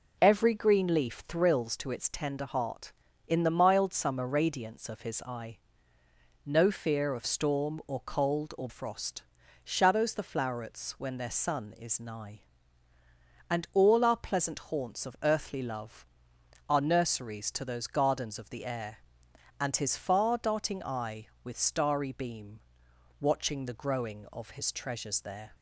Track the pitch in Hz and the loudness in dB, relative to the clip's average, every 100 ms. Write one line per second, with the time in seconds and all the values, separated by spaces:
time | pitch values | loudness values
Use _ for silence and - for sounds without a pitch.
0 | _ _ 190 208 233 220 214 202 185 165 | _ _ 6 6 2 4 4 6 6 2
1 | 123 - - 170 175 139 113 - 139 123 | 2 -6 -8 2 4 4 0 -6 -6 -4
2 | - - 147 139 135 131 117 - - _ | -6 -4 -6 -6 -4 -4 -4 -6 -14 _
3 | _ _ - 165 170 165 185 196 190 - | _ _ -2 2 2 6 6 6 2 -2
4 | 147 131 127 147 160 135 110 - - 113 | -2 -2 0 0 0 -2 -10 -10 -12 -8
5 | 117 113 123 123 113 110 _ _ _ _ | -6 -6 -8 -10 -10 -14 _ _ _ _
6 | _ _ _ _ 143 151 190 196 170 143 | _ _ _ _ 0 4 4 2 0 0
7 | 143 123 - - 147 143 147 156 - 135 | 0 -2 -2 0 2 0 -2 -6 -6 -8
8 | - - 139 147 151 - 127 - 120 107 | -4 0 2 0 -4 -8 -10 -8 -10 -6
9 | - - _ _ _ - - - 185 214 | -8 -8 _ _ _ -20 -8 4 4 6
10 | 226 - 190 160 131 120 113 - - - | 0 -2 -4 -2 -2 -4 -8 -8 -8 -6
11 | 135 127 120 - - 147 104 - 117 - | -8 -6 -4 -2 -2 -2 -6 -12 -6 -6
12 | 117 113 104 107 _ _ _ _ _ _ | -6 -10 -12 -16 _ _ _ _ _ _
13 | _ _ _ - - 170 - 196 196 233 | _ _ _ -20 -2 -2 2 6 8 8
14 | 240 226 - 185 165 - - 156 123 - | 4 2 0 0 0 -4 -4 -4 -2 -6
15 | 131 - 151 151 - 139 123 110 110 - | -8 0 2 2 0 -6 -4 -6 -10 -16
16 | - _ _ _ _ - - 143 147 170 | -20 _ _ _ _ -20 2 2 4 4
17 | 170 - 120 107 - - 127 120 - 151 | 4 -2 -4 -6 -6 -6 -6 -4 -2 2
18 | 139 135 117 110 107 - 120 117 107 - | 2 2 -4 -8 -10 -8 -6 -6 -8 -12
19 | - _ - - - _ 139 - 139 - | -20 _ -20 -20 -20 _ -2 0 -2 -2
20 | - 185 220 240 220 214 - 196 - 131 | 2 2 4 0 0 -2 -4 -6 -4 -4
21 | 113 110 107 _ 123 120 - - 147 143 | -4 -8 -14 _ -10 -2 0 2 2 0
22 | 139 127 127 113 104 110 _ _ - _ | -2 -6 -8 -8 -14 -18 _ _ -20 _
23 | - _ 143 - - 143 127 113 139 131 | -20 _ 0 0 -2 -4 -6 -6 -2 -2
24 | 117 104 104 123 110 - 113 - 135 120 | -4 -8 -12 -12 -12 -6 -6 -4 -8 -8
25 | 110 104 107 101 107 - | -4 -4 -4 -10 -14 -18